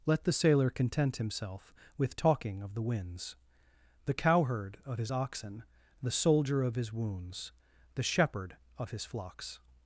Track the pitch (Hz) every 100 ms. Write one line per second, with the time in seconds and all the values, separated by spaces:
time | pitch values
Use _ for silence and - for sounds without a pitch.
0 | - 156 - - 165 143 131 - 123 -
1 | 139 - 110 - 101 95 - - - -
2 | 135 - 165 147 110 95 101 104 113 113
3 | 90 87 - - _ _ _ _ _ _
4 | - 139 165 175 131 117 98 104 139 117
5 | 110 131 131 - 107 104 - _ _ _
6 | 123 - 170 151 139 139 127 117 110 113
7 | 113 92 90 87 - _ _ _ _ -
8 | 123 - 156 101 92 - _ - 117 107
9 | - 113 90 - - - _ _